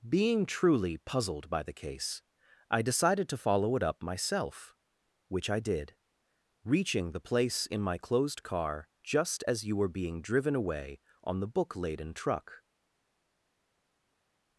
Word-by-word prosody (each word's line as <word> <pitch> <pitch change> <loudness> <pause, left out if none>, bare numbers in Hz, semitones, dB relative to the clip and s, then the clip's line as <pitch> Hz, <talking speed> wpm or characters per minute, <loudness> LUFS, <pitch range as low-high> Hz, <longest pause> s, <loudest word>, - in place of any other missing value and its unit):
Being 205 - +4
truly 110 - +4
puzzled 80 - -2
by - - -1
the - - -9
case, 65 0 -5 0.5
I 115 - +5
decided 170 - +4
to 140 - -2
follow 105 +1 +3
it 130 - +2
up 80 - -1
myself, 90 +3 -2 0.5
which 90 -2 -2
I 105 +1 +1
did, 105 -10 -3 0.7
reaching 115 - +2
the - - -6
place 120 -1 +2
in 105 -1 -3
my 90 -3 -1
closed 135 +4 +1
car 80 -3 -3
just - - +1
as 110 -3 +1
you 105 0 -1
were 100 -1 +2
being 85 -2 -5
driven 135 - +2
away 75 - -3 0.2
on 95 +1 -2
the 100 - -3
book 165 - -1
laden 80 -3 -5
truck. - - -4
105 Hz, 145 wpm, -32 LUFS, 85-130 Hz, 0.7 s, I